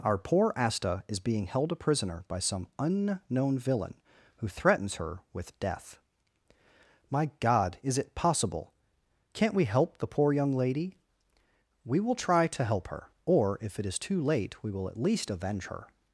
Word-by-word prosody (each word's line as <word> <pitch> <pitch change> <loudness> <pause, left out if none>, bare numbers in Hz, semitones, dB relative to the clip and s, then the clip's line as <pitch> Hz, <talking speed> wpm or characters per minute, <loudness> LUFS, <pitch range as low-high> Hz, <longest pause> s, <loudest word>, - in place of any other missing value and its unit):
Our 105 -1 +3
poor 185 - +3
Asta 110 -6 0
is 105 -3 -3
being 105 +1 -1
held 130 - -1
a - - 0
prisoner 100 - -1
by 90 - -5
some 95 -1 -1
unknown 160 -6 0
villain 130 -1 -2 0.4
who - - -5
threatens 100 +1 +3
her - - -7
with - - -11
death." - - -6 1.1
"My 150 +2 +1
God, 115 -6 +3
is 135 0 +1
it - - -5
possible? 170 -3 +1 0.6
Can't 220 0 +2
we 190 -3 +4
help 165 - +2
the - - -5
poor 145 0 +4
young 140 -1 +2
lady?" 135 +8 -1 0.9
"We 135 +9 +2
will 245 +5 +1
try 175 -7 +4
to 135 -4 -2
help 100 -5 -1
her, - - -11 0.2
or 100 0 +4
if 110 -4 -8
it 105 - -4
is 95 -2 -2
too 190 -5 -1
late, 155 +3 -1
we 110 - -4
will 95 -1 -5
at 110 - -12
least 195 - +1
avenge 95 -1 -4
her. - - -11
130 Hz, 175 wpm, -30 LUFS, 100-165 Hz, 1.1 s, we